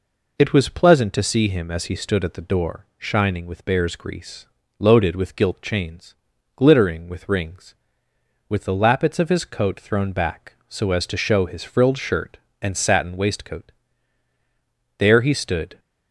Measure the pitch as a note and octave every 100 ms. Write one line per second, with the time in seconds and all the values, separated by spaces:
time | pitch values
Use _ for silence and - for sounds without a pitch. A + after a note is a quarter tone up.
0 | _ _ _ - C#3 C#3+ - - F3 D#3
1 | G#2 - G2+ A2+ G#2+ F2+ E2+ E2+ - F#2
2 | - G2+ F2 - E2 F#2+ E2 - _ _
3 | - A2 G2 F2 F2 E2 - F#2 F2 -
4 | - F2 - - _ _ _ _ G#2+ A#2
5 | F#2 F2+ F#2+ - G2+ - - G#2 E2 E2+
6 | - _ _ _ _ _ C3+ C#3+ F#2+ E2
7 | F2 F2 - F#2+ E2 F#2 - _ _ _
8 | _ _ _ _ _ G2+ - F#2+ A2 B2+
9 | D#3+ - E3 F3 - - G2+ - - G#2
10 | G2 F#2+ E2 - - _ _ - G2+ F2
11 | - G2 - G#2 F2 F2 - - B2+ C3+
12 | - E2+ - - _ _ G2+ F#2 - F#2+
13 | E2 F2+ G2+ - - D#2+ - _ _ _
14 | _ _ _ _ _ _ _ _ _ _
15 | G2+ A#2 C3 C#3 - E2+ D#2 - _ _
16 | _